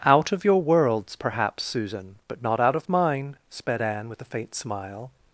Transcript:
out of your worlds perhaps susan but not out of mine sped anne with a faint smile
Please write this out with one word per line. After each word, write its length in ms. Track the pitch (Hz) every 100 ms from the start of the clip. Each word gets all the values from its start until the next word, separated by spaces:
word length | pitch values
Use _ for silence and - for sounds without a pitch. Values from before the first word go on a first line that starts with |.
out 280 | 139 143 156
of 120 | 190
your 180 | 208 190
worlds 540 | 151 165 135 110 104
perhaps 480 | - 123 113 104 -
susan 520 | - 127 104 101 95 101 -
but 140 | -
not 180 | 120 113
out 160 | 123
of 140 | 151 -
mine 460 | 180 170 135 139 139 _
sped 320 | - - 117
anne 280 | 110 104 113
with 140 | 110
a 40 | -
faint 280 | 117 110
smile 580 | - 117 101 98 101 131 _ _